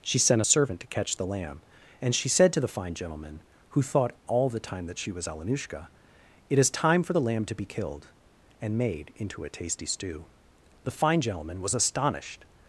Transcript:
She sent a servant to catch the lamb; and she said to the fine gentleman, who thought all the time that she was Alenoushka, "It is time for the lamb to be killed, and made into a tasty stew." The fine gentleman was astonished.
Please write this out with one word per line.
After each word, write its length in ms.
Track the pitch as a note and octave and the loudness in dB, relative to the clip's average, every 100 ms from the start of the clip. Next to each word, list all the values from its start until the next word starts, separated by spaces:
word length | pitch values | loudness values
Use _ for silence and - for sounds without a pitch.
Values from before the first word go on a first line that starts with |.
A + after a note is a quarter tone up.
She 160 | - B2+ | 0 2
sent 240 | - A#2 | 6 4
a 40 | |
servant 380 | G#2+ D3+ C#3 F2 | 6 4 4 -2
to 60 | - | -6
catch 300 | - G2+ - | -4 -4 -4
the 80 | |
lamb; 360 | F#2 G2 D#2+ C#2+ - - - - | -4 -4 -6 -12 -18 -20 -20 -4
and 140 | B2+ | -2
she 140 | B2 C3 | 0 0
said 240 | - F#3 | 6 6
to 80 | F3 | 6
the 60 | B2 | -2
fine 280 | - F2+ | -4 -6
gentleman, 480 | E2 F2 D#2 D2+ D#2+ - _ _ | -6 -8 -8 -10 -14 -18 _ _
who 140 | D3 | 0
thought 320 | C3 C#3+ B2 - - | 2 2 0 -4 -2
all 220 | A#2+ C3+ | 0 2
the 100 | A2+ | -2
time 280 | - F#2 E2+ | -6 -8 -8
that 120 | F2+ | -8
she 120 | - | -8
was 160 | F2 E2+ | -6 -8
Alenoushka, 640 | D#2 E2+ C#3 - D#2+ E2+ - _ - - - _ | -6 -4 -4 -4 -12 -14 -20 _ -20 -20 -20 _
"It 100 | C3+ | 4
is 120 | C3 | 4
time 320 | - D#3+ F3 | 4 4 4
for 100 | E3 | 4
the 100 | E3+ | 0
lamb 240 | A#2 A2+ G#2+ | 2 0 -2
to 80 | |
be 100 | G#2+ | -6
killed, 440 | G2 - E2+ D2 - _ _ _ - - | -6 -4 -6 -6 -14 _ _ _ -20 -10
and 160 | A2 A2 | -4 0
made 340 | B2 D#2 - - | 0 -2 -10 -8
into 280 | G2+ - | -8 -6
a 40 | D2+ | -10
tasty 380 | - E2+ - - | -8 -8 -6 -6
stew." 400 | - F#2+ D#2 E2 _ _ _ _ - | -6 -6 -8 -12 _ _ _ _ -10
The 80 | - | -8
fine 300 | - D#3 E3 | 0 2 4
gentleman 400 | A#2 F2 D#2 F2+ | 2 -4 -8 -4
was 140 | F#2+ | -2
astonished. 680 | A#2+ - D3 C#3 D2+ - - - - | 0 0 2 0 0 -10 -18 -20 -20